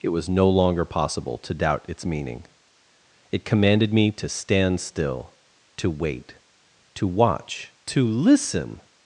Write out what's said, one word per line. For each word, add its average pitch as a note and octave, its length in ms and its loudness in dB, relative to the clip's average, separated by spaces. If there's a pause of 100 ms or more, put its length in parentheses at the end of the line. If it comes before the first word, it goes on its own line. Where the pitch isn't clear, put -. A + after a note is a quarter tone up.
It - 80 -2
was E2+ 200 -2
no F#2+ 200 6
longer F2+ 340 4
possible D2+ 560 -4
to - 140 -10
doubt D2+ 340 -2
its - 180 -12
meaning. D2 400 -6 (840)
It - 140 -4
commanded G#2+ 480 2
me G#2+ 180 4
to - 160 -10
stand F#2 520 0
still C2+ 540 -6 (440)
to G2 120 -2
wait D2 460 -6 (580)
to - 140 -4
watch F2+ 680 -2 (120)
to C3 220 0
listen! A2+ 760 0 (240)